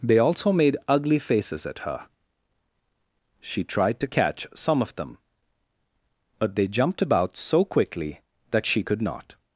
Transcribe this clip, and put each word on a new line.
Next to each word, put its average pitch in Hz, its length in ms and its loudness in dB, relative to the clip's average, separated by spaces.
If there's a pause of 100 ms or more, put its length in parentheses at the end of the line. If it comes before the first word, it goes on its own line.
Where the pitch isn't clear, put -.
They 113 160 6
also 160 340 4
made 151 260 4 (100)
ugly 147 320 2
faces 107 460 -2
at 73 140 -10
her. - 280 -8 (1300)
She - 240 -6
tried 104 380 0
to 139 80 -4
catch 92 500 -2
some 147 280 0
of - 140 -4
them, 65 220 -10 (1200)
but 98 160 -2
they 101 120 2
jumped 123 340 -2
about 107 360 0
so 175 280 0
quickly 85 560 -2 (300)
that 110 160 0
she 104 160 -2
could 104 180 -4
not. 80 360 -8 (200)